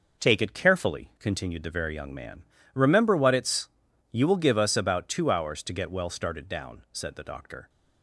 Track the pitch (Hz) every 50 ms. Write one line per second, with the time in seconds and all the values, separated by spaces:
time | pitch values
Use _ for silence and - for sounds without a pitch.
0 | _ _ _ _ - 139 110 - 113 98 _ - - 185 190 180 - 95 76 60
1 | - - _ _ - 107 98 - 98 90 82 80 80 82 80 87 80 78 78 76
2 | 71 71 67 67 60 55 87 82 - _ _ _ _ _ _ 131 135 135 170 214
3 | 233 220 202 156 135 131 131 127 123 - - - - _ _ _ _ _ _ _
4 | _ _ - 113 131 165 202 185 160 143 113 107 107 104 - 117 95 98 92 90
5 | 87 - - - 170 139 98 87 80 76 76 - - - 90 95 92 78 90 92
6 | 87 87 - - - 85 82 76 67 92 90 78 67 62 58 - _ _ _ -
7 | - 76 69 - 71 - 69 - - _ - 65 - _ _ _ _ _ _ _